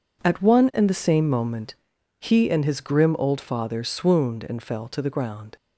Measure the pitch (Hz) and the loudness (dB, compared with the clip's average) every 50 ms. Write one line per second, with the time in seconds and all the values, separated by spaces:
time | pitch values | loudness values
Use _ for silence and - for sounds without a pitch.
0 | _ _ _ _ - 175 170 - 190 214 233 247 254 262 - 220 208 196 190 - | _ _ _ _ -2 -2 -2 2 4 4 6 6 4 4 2 2 2 2 0 0
1 | - - 160 156 156 151 131 117 117 117 117 113 110 - - _ _ _ _ _ | 0 2 2 2 2 2 0 0 -2 -4 -6 -8 -10 -12 -14 _ _ _ _ _
2 | _ _ _ _ - - 226 226 226 - 170 156 143 151 143 - - - 147 147 | _ _ _ _ -2 2 2 2 4 2 0 0 0 -2 -4 -4 -4 -2 2 2
3 | 160 160 160 - 135 139 139 135 - - 131 117 113 110 113 113 120 - - - | 4 2 2 0 -2 -2 -2 -4 -4 -6 -6 -4 -4 -4 -6 -6 -6 -8 -10 -2
4 | - 180 180 165 139 120 113 110 107 - 120 117 - - 120 110 113 123 - - | 0 2 2 2 2 -2 -4 -8 -8 -8 -8 -8 -6 -8 -8 -8 -8 -8 -8 -6
5 | 139 143 - 151 127 113 104 107 107 107 - _ _ _ _ | -6 -4 -4 -4 -6 -6 -8 -12 -14 -18 -20 _ _ _ _